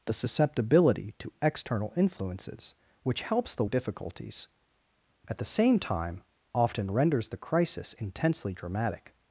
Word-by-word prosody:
The 110 - -1
susceptibility 125 - +4
to - - -11
external 120 -8 -1
influences 95 - -2 0.3
which 125 -2 -1
helps 235 +2 -1
the 120 - 0
difficulties, 105 -1 -5 0.8
at - - -7
the - - -5
same 230 +2 +5
time 85 - -5 0.3
often 120 -4 +1
renders 135 +1 +2
the - - -9
crisis 170 +1 +2
intensely 110 - -2
dramatic. 95 +6 -5
120 Hz, 120 wpm, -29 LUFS, 105-160 Hz, 0.8 s, same